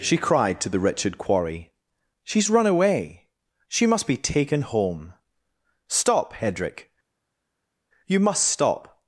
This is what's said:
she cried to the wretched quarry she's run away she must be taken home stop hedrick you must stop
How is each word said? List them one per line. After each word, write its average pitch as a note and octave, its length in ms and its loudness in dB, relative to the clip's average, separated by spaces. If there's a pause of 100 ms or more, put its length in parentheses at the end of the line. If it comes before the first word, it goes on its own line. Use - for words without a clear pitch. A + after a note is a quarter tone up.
she - 160 0
cried A2+ 420 2
to - 100 -6
the F#2+ 100 0
wretched F#2 400 -2
quarry E2 520 -2 (520)
she's G#3 260 -2
run A3+ 160 4
away E3+ 640 0 (400)
she - 180 0
must A3+ 220 2
be B2+ 100 0
taken D3 460 0
home F2+ 500 -2 (760)
stop - 460 0
hedrick F#2 500 -6 (1200)
you G3 120 2
must G3+ 260 2
stop - 520 -2 (100)